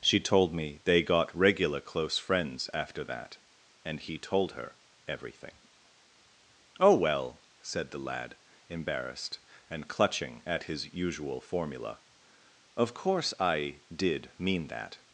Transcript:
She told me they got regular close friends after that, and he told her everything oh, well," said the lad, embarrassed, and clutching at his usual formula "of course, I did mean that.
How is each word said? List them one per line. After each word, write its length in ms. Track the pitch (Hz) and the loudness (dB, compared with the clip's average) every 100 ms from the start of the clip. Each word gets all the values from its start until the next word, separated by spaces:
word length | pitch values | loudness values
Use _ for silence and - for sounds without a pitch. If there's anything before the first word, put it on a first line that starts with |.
She 180 | - 101 | 4 2
told 340 | - 98 90 | 6 6 6
me 280 | 82 76 73 | 0 -6 -2
they 200 | - 87 | 4 4
got 320 | 82 85 80 | 6 2 2
regular 440 | 85 95 92 85 71 | 4 4 6 0 -2
close 380 | - 82 78 - | -4 -4 -2 -4
friends 520 | - 92 76 64 - | 0 0 0 -8 -6
after 300 | 80 73 - | -6 -6 -8
that, 340 | 65 62 57 - _ _ _ _ | -8 -8 -10 -18 _ _ _ _
and 140 | 80 76 | -8 -8
he 180 | - 78 | -8 -10
told 360 | - 95 92 | 0 0 0
her 220 | - 58 - _ _ - | -4 -12 -14 _ _ -10
everything 460 | 67 64 - - - _ _ _ _ _ _ _ _ _ _ _ - | -8 -10 -14 -20 -20 _ _ _ _ _ _ _ _ _ _ _ 6
oh, 160 | 190 151 | 6 8
well," 460 | 80 71 64 73 _ _ | 6 2 -2 -10 _ _
said 300 | - 87 69 | -6 -6 -4
the 80 | 71 | -6
lad, 380 | 67 64 62 - _ - - | -6 -6 -8 -14 _ -20 -12
embarrassed, 680 | 85 80 69 64 65 - - _ - _ | -6 -4 -4 -6 -10 -12 -12 _ -20 _
and 160 | 82 73 | -10 -8
clutching 540 | - 101 - 67 58 - | 2 2 2 -6 -10 -4
at 180 | 82 | -4
his 300 | - 76 73 | -4 -8 -6
usual 480 | 87 87 73 71 64 | -4 -2 -2 -6 -8
formula 580 | - 90 80 64 55 55 _ _ _ _ - _ _ - | -4 -4 -4 -6 -10 -10 _ _ _ _ -20 _ _ -2
"of 180 | 117 | -2
course, 400 | - 190 190 - - | 0 -2 0 -2 0
I 420 | 90 78 73 71 _ | 0 2 -2 -8 _
did 360 | 82 95 71 - - | 0 0 0 -6 -4
mean 300 | 90 92 69 | 0 0 -2
that. 320 | 57 53 - _ | -10 -10 -14 _